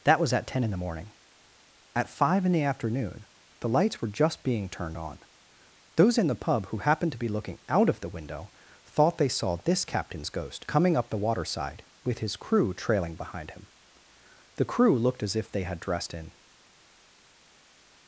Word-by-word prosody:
That 155 +2 +7
was 160 -8 +2
at 125 - +1
ten 130 - -1
in 110 - -1
the 95 - -4
morning. 90 +2 -7 0.8
At - - 0
five 190 +1 +3
in 185 - +4
the 165 -4 +3
afternoon 125 -5 -2 0.3
the 120 - -2
lights 190 - +2
were 115 - -2
just 150 +10 +1
being 110 -7 -1
turned 80 -2 -7
on 80 -2 -9 0.8
those 235 +3 +7
in 195 -9 +5
the - - -2
pub 100 -5 +1
who 110 - -5
happened 155 - +2
to 120 - -9
be 120 0 -2
looking 105 0 -5
out - - +5
of - - -1
the - - -7
window 80 -2 -11 0.4
thought 155 +3 +3
they 145 -4 +4
saw 85 -7 0
this 175 - +2
captain's - - -4
ghost - - -7
coming 170 +3 +4
up 120 -3 0
the 110 - -3
waterside 110 +3 -2 0.2
with 125 -2 -2
his 105 -3 -2
crew 215 - +2
trailing 90 -4 -1
behind - - -10
him. - - -17 0.9
The - - +2
crew 240 - +5
looked 125 +1 +1
as 105 0 -1
if 110 -3 -3
they 100 -2 -2
had 90 -2 -7
dressed 85 -3 -3
in 80 -1 -11
115 Hz, 190 wpm, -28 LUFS, 95-155 Hz, 0.9 s, That